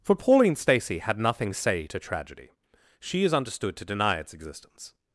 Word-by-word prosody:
For 200 - +3
Pauline 255 - +5
Stacey 120 -9 +1
had 110 +5 -4
nothing 115 -2 -1
say 85 -4 -1
to - - -8
tragedy; - - -10 0.5
she 185 +2 -3
is 190 -4 +2
understood 115 -9 -3
to - - -13
deny 100 -2 0
its 80 +2 -12
existence. 80 -3 -17
110 Hz, 175 wpm, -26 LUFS, -, 0.5 s, Pauline